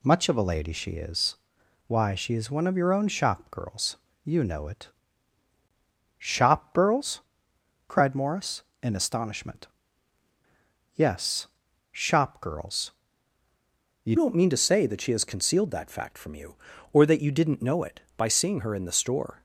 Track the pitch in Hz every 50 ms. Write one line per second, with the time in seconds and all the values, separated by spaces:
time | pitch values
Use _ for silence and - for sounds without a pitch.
0 | - 131 160 175 - - 147 117 101 90 85 78 76 82 80 - - - 85 80
1 | 78 80 82 - - - - _ _ _ _ _ _ _ _ _ _ _ 117 113
2 | 110 101 98 95 - - 120 113 110 117 139 151 170 185 190 185 175 180 190 202
3 | 214 196 - - 151 120 98 - - _ - - - - - - - - - _
4 | _ _ _ _ _ 147 156 170 127 95 82 73 76 76 101 _ - - _ _
5 | _ _ _ _ _ _ _ _ _ _ _ _ _ _ _ _ _ _ _ _
6 | _ _ _ _ - - - - 127 127 151 - - _ _ 165 185 208 226 277
7 | 285 - - - _ _ _ _ _ _ _ _ _ _ _ _ _ _ - -
8 | 143 135 135 135 135 143 165 196 - - - - _ _ _ _ - 123 104 92
9 | - - - 117 120 - 107 - - - - - - _ _ _ _ _ _ _
10 | _ _ _ _ _ _ _ _ _ _ _ _ _ _ _ _ _ _ _ -
11 | 156 135 92 - - - - - - _ _ _ _ _ _ _ _ _ - -
12 | - - - 151 139 - - - - 85 76 78 82 98 - - - - _ _
13 | _ _ _ _ _ _ _ _ _ _ _ _ _ _ _ _ _ _ _ _
14 | _ 110 113 330 320 - 247 170 185 185 139 - - - 185 214 170 110 101 -
15 | - - 117 107 - - - 95 - - 160 185 214 160 - 85 78 - - -
16 | - - _ - - - 76 73 71 - - _ - - - - - - - 147
17 | 151 151 160 - 147 147 139 156 165 156 143 - 117 123 151 175 - - - -
18 | _ _ _ - 110 110 - - - 185 208 143 95 110 104 98 92 87 - -
19 | - - 127 147 - - - _